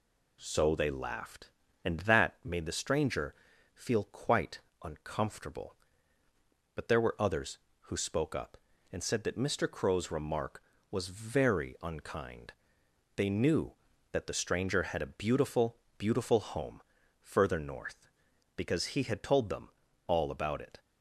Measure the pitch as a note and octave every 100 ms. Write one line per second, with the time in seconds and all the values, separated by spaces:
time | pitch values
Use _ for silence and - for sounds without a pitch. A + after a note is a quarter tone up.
0 | _ _ _ _ - - D#2 D#2+ D2 C2+
1 | B1 A#1 - - - _ _ _ F#2 E2
2 | G2 A2 F2+ _ E2+ F2 D#2+ - - C#3
3 | C#3 - C#2+ - _ _ _ _ - A2+
4 | G2+ - - A#2 D2+ - _ _ E2+ D2
5 | - - G#2+ - D2+ - G1+ _ _ _
6 | _ _ _ _ _ _ _ - - A#2
7 | A2+ - G#2 D#2+ C2+ - _ _ - F2
8 | - E2+ D#2 - A#1 - _ _ _ F2+
9 | - A2+ - - C#3 - - - G#2 F#2
10 | - E2 D2+ D#2 C2+ - _ _ _ G2
11 | F2+ F#2+ A2+ C#3 C3 F2+ C2+ B1+ E2+ D#2
12 | - E2 B1 B1 A1+ - _ _ _ _
13 | _ - G2+ G2+ C3+ C#3+ B1 - _ _
14 | _ E2 - - - F2+ F#2+ F#2 E2 F2
15 | D2 - G#2+ C3 C3 B2+ A#2 - _ _
16 | G#2 B2 - A2+ - F2 B1+ A1+ _ _
17 | _ _ - - G2 E2+ C#2+ B1+ A1+ -
18 | _ _ _ _ _ - F2+ F2+ - C#3+
19 | B2+ G#2 - C#3 G#2 - - _ _ _
20 | - E2+ D2 C#2+ D#2 C#2 B1 - _ _